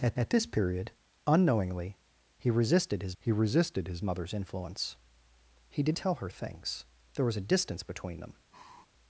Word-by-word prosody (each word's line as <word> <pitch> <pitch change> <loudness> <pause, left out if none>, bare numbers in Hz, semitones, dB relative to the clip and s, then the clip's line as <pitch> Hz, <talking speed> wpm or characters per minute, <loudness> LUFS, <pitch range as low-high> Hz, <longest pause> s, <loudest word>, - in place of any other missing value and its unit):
At 120 -1 +1
at 120 - 0
this 230 -1 +5
period, 95 -3 -1 0.3
unknowingly, 100 - +4 0.4
he 125 - 0
resisted 115 - +3
his 90 -1 -6
he 115 - 0
resisted 110 - +3
his 90 0 -6
mother's 90 -2 -3
influence. 95 -2 -5 0.7
He - - 0
did 155 +3 +2
tell 180 0 0
her 95 - -7
things; - - -6 0.3
there - - +2
was 115 -2 +1
a 105 - -3
distance 180 - +1
between - - -9
them. - - -13
105 Hz, 160 wpm, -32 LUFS, 90-145 Hz, 0.7 s, this